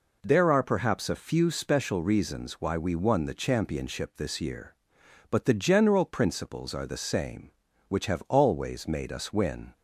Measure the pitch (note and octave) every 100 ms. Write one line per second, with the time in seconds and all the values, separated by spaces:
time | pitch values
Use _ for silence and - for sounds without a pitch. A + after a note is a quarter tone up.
0 | _ _ - D#3 F3 C#3 - G#2+ A2+ F#2+
1 | - E2+ - D#3+ E3+ - - C#3+ - F#2+
2 | E2 G#2+ E2+ C2+ B1 - D#2+ E2 E2+ E2+
3 | G#2 G2+ C#2+ - - B2 F2+ C#2+ C2 -
4 | D#2 - D2 - D2+ A#1 A1+ _ _ _
5 | _ - _ - - G#2+ D3+ G3 A3 G3
6 | E3 - G2 - - B1+ B1+ D2 C2+ C#2
7 | - G2 C2+ A#1 - _ _ _ _ F#2+
8 | - F2 - C3 C#3 D2 B1+ A#1+ - D2+
9 | C2 C2 - G2 F2+ B1 A#1 _